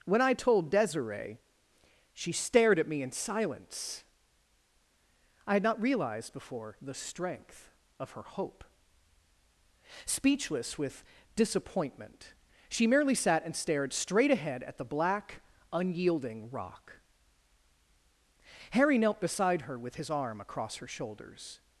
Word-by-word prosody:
When 210 +7 +4
I 260 0 +6
told 220 - +3
Desiree 135 - 0 0.8
she 170 - -5
stared 220 +1 +6
at 155 - +1
me 150 -2 -3
in 130 -1 -6
silence! 220 - -4 1.4
I 200 - +1
had 200 0 +4
not 225 -1 +2
realized 175 - -1
before 115 -6 -11
the 135 - -10
strength 180 +6 -8 0.3
of - - -9
her - - -13
hope. - - -8 1.4
Speechless 275 0 +1
with - - -6 0.3
disappointment, 220 -3 -2 0.4
she 230 - +3
merely 270 +1 +5
sat 170 -6 +4
and 165 -1 -8
stared 150 -5 -1
straight 235 +9 +4
ahead 130 - 0
at - - -13
the 140 - -7
black, 185 - -1 0.3
unyielding 165 -10 -1
rock. 105 -9 -12 1.7
Harry 275 +4 +6
knelt 215 -2 +3
beside 180 0 +1
her 135 -4 -9
with 120 +1 -10
his 160 -1 -7
arm 130 -9 -3
across 100 - -7
her - - -13
shoulders. 105 - -11
175 Hz, 125 wpm, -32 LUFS, 135-220 Hz, 1.7 s, I